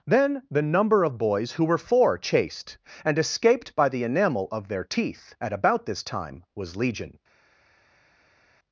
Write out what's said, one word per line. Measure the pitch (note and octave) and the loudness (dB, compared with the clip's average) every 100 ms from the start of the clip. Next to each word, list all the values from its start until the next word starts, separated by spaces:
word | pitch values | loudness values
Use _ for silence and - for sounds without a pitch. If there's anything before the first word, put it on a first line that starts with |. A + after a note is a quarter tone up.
| - | 2
Then | A#3 C#4 C#4 _ | 2 2 -2 _
the | C#3 | -2
number | D3+ F3 G#3+ G#3+ | 2 2 4 4
of | D#3+ A#2+ | 2 0
boys | A2 G2+ A#2 | 0 0 -2
who | - | -2
were | D#3+ E3 | 0 0
four | - B3 G3+ F2+ | 2 4 4 2
chased,' | - C#3+ E2+ - - - - - | 0 0 0 -8 -18 -20 -20 -6
and | D#3 D3+ | -2 0
escaped | D3+ - A3+ B3 - | -2 2 4 2 0
by | - C#3+ | 0 0
the | B2+ | 0
enamel | A#2 C#3+ G3+ A2 F#2+ | -2 0 0 0 -4
of | A2 G2 | -6 -4
their | G2 | -6
teeth, | - - F3+ - - - | -2 -4 -4 -8 -20 -10
at | A2 | -8
about | G2+ F#3 A#3 | 0 0 0
this | E3+ G2 | -4 -8
time, | - G#2 D#2 C#2 _ | -6 -8 -8 -14 _
was | - F2 F#2 | -12 -10 -4
legion." | B2+ G#2+ D#2 C2+ _ _ _ _ _ _ _ _ _ _ _ _ _ _ _ | -4 -4 -12 -14 _ _ _ _ _ _ _ _ _ _ _ _ _ _ _